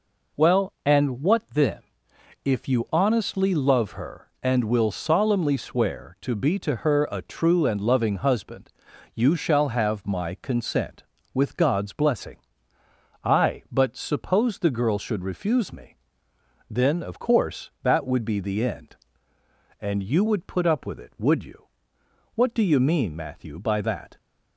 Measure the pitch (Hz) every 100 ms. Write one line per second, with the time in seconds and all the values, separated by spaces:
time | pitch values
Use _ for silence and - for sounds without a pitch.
0 | _ _ _ - 160 185 190 _ 139 147
1 | 143 123 156 226 _ 131 127 - _ _
2 | _ _ _ _ - 131 - 123 - 160
3 | 202 226 - 196 196 170 135 127 107 -
4 | 76 55 - _ 127 127 110 120 117 -
5 | - 170 214 202 151 139 - 127 104 65
6 | 62 - - 110 131 196 - 123 156 147
7 | 147 98 - - 160 175 139 104 104 123
8 | 113 98 139 120 - 113 - _ - -
9 | - - 123 170 - 147 147 117 107 107
10 | 104 92 85 92 - 120 - 135 92 -
11 | _ _ _ 127 139 - 156 98 101 -
12 | 151 123 - 65 _ _ _ _ _ _
13 | _ _ - 170 151 78 _ 123 131 -
14 | - 147 - 196 247 - 165 117 117 104
15 | - 104 92 90 202 254 208 65 - _
16 | _ _ _ _ _ _ _ 107 127 170
17 | 98 - - 233 82 - - _ 127 156
18 | 135 127 110 104 98 98 120 82 - -
19 | _ _ _ _ _ _ _ _ 104 101
20 | 98 151 214 208 - 185 170 156 - 62
21 | - - 113 147 78 - _ _ _ _
22 | _ _ _ - 247 233 202 139 135 170
23 | 101 78 78 - - 80 110 107 104 95
24 | - - _ _ _